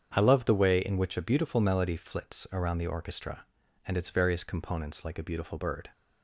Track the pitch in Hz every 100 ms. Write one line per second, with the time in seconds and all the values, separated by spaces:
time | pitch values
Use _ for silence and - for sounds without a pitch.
0 | _ - 107 135 117 101 95 92 95 95
1 | 92 - 90 139 160 120 101 95 87 82
2 | - 90 - - - 95 87 85 85 82
3 | - - - - - _ _ _ - 90
4 | - - 90 87 - 90 - 85 76 -
5 | 80 82 80 82 82 80 87 73 - _
6 | _ _